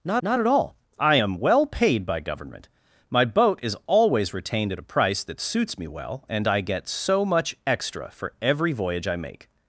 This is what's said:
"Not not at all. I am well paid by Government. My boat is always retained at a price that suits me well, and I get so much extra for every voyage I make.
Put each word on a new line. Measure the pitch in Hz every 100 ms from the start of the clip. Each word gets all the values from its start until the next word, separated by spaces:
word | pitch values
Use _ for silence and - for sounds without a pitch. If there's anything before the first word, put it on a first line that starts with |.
"Not | - 226
not | 170 247
at | 226
all. | 269 - - _ -
I | 151
am | 147 101 90
well | 131 247 302
paid | - 233 113
by | 92 82
Government. | 78 73 69 52 - _ _ _ _
My | 123
boat | 123 185 233 175
is | 120 98 -
always | 196 226 120 98
retained | 95 - 110 104
at | 90
a |
price | - 143 101 98
that | - 82
suits | - 226 226 -
me | 80
well, | 78 67 131 -
and | 107 107
I | 101
get | 95 92 -
so | - - 190
much | 202 170 165 - -
extra | 123 - - -
for | - - _
every | 120 147 170
voyage | 123 90 87 90
I |
make. | 87 76 50 - _